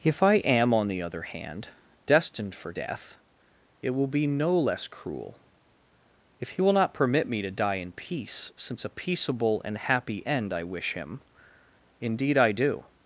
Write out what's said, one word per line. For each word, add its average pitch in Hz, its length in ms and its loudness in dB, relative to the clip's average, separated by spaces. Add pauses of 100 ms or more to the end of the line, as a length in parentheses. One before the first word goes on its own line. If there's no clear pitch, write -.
If 156 200 4
I 202 120 8
am, 123 380 4
on 107 140 4
the 92 140 -2
other 85 200 -6
hand, 82 480 -10 (380)
destined 120 480 2
for - 180 -12
death, - 460 -8 (680)
it 127 80 0
will 135 160 0
be 147 200 0
no 147 300 2
less 120 300 0
cruel, 62 520 -10 (1000)
if - 100 -8
he - 120 -2
will 196 100 6
not 196 220 4
permit 135 340 2
me 110 140 -2
to 95 80 -2
die 101 260 0
in 90 160 -8
peace - 640 -8
since - 280 -6
a - 40 -6
peaceable 117 760 0
and 107 120 -6
happy 120 480 -2
end 113 280 -2
I 85 100 -4
wish 87 300 -6
him; 82 280 -10 (760)
indeed 135 380 0
I 120 140 6
do. 117 340 0 (200)